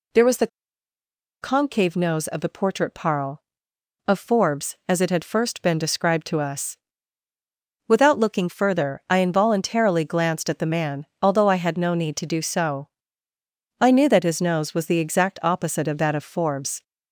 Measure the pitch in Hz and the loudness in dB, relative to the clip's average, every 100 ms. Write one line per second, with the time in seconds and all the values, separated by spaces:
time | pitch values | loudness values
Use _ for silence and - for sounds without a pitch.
0 | _ 220 240 247 226 _ _ _ _ _ | _ 2 2 2 -2 _ _ _ _ _
1 | _ _ _ _ - 269 285 - 185 175 | _ _ _ _ -2 -2 0 0 0 0
2 | 175 160 - 156 165 - 196 - 175 - | 0 -2 -4 -6 -6 -4 -4 -2 -6 -4
3 | 170 147 139 147 _ _ _ _ _ _ | -2 -2 -4 -10 _ _ _ _ _ _
4 | - 196 - 233 175 143 - - - 180 | -2 -2 0 2 2 0 -8 -10 -4 0
5 | 180 180 - 220 233 - 180 160 160 - | 0 0 -2 -2 -2 -2 -2 0 -2 -2
6 | 170 165 - 160 143 139 - - _ _ | 0 0 -2 -4 -4 -6 -10 -12 _ _
7 | _ _ _ _ _ _ _ _ - 220 | _ _ _ _ _ _ _ _ 0 4
8 | 285 294 220 - 180 - 202 175 139 139 | 4 4 0 0 -4 -2 -2 0 -2 -6
9 | - 185 185 185 220 202 - 226 220 170 | -2 0 2 2 2 0 0 0 2 2
10 | 156 170 165 160 - 156 160 165 156 139 | 0 0 -2 -2 -6 -4 -2 -2 -4 -8
11 | 151 _ 196 196 208 185 170 165 175 170 | -12 _ 2 4 2 2 0 -2 -2 0
12 | 160 147 156 165 160 185 165 139 143 _ | -2 -6 -4 -4 -2 -2 -2 -4 -10 _
13 | _ _ _ _ _ _ _ _ 247 254 | _ _ _ _ _ _ _ _ 4 6
14 | 294 208 175 160 175 165 151 170 160 170 | 6 4 2 0 -2 -2 -2 -6 -2 -2
15 | 156 - 190 - 165 180 165 - 151 147 | 0 0 0 -2 -2 -2 -4 -4 -4 -2
16 | 156 147 - - 160 139 139 - _ _ | -2 -2 -6 -4 -2 -4 -8 -12 _ _
17 | _ | _